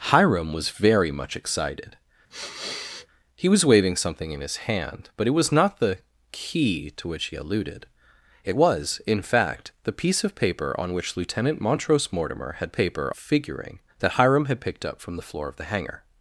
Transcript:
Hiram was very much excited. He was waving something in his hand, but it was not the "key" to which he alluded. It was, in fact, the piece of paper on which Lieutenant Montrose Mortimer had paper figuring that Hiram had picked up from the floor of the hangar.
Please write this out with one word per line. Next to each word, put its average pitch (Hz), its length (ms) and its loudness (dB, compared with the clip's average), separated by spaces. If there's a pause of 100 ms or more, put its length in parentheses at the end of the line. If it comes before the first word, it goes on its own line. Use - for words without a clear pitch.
Hiram 113 460 4
was 78 180 -4
very 101 440 4
much 69 240 -6
excited. - 600 -6 (1400)
He 180 100 -2
was 190 180 6
waving 101 300 8
something 80 380 -4
in 71 80 -8
his 71 160 -8
hand, - 580 -6
but 110 140 0
it 143 80 2
was 160 160 2
not 180 260 2
the 98 200 0 (340)
"key" 98 640 -2
to - 100 -12
which 80 200 -6
he 78 100 -10
alluded. 78 500 -4 (560)
It 95 140 -2
was, 120 500 2
in 104 160 0
fact, - 480 0 (140)
the - 80 -4
piece - 320 0
of 196 100 -4
paper 82 420 -2
on 90 160 -4
which 90 220 -4
Lieutenant 113 460 -2
Montrose 143 500 0
Mortimer 76 480 -4
had 82 140 -6
paper 76 420 -2
figuring - 680 -2 (200)
that 92 140 0
Hiram 135 340 4
had 135 120 -2
picked - 260 -6
up 78 140 -6
from - 160 -10
the 85 80 -8
floor 76 240 -8
of - 80 -10
the 90 160 -10
hangar. 95 320 -6 (180)